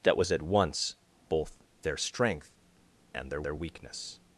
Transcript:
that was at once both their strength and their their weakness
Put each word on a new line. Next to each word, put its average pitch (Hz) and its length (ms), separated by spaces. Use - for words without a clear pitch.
that 92 140
was 90 140
at 80 100
once 87 540
both 78 280
their 73 160
strength 101 540
and 65 180
their 73 140
their 76 100
weakness - 680